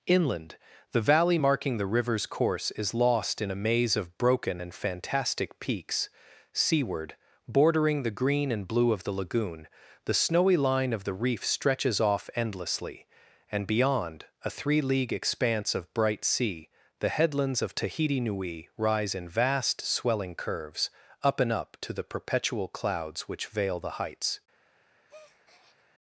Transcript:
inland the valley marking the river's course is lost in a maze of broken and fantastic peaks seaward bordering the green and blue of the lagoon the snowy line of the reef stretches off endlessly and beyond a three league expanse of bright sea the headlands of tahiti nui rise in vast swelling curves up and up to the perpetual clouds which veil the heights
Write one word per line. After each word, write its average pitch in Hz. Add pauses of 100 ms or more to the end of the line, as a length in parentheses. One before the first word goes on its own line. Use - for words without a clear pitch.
inland 101 (380)
the 117
valley 165
marking 139
the 101
river's 113
course -
is 107
lost 117
in 98
a 98
maze 117
of 90
broken 120
and 90
fantastic 98
peaks - (420)
seaward 92 (320)
bordering 151
the 117
green 139
and 104
blue 120
of 98
the 104
lagoon 95 (380)
the 110
snowy 180
line 131
of 98
the 95
reef 117
stretches 131
off 101
endlessly 92 (440)
and 104
beyond 110 (180)
a 101
three 147
league 131
expanse 110
of 90
bright 110
sea 90 (300)
the 104
headlands 139
of 104
tahiti 139
nui 95
rise 107
in 90
vast 123
swelling 104
curves 82 (320)
up 139
and 117
up 92
to -
the 95
perpetual 104
clouds 82
which -
veil 95
the 82
heights - (1700)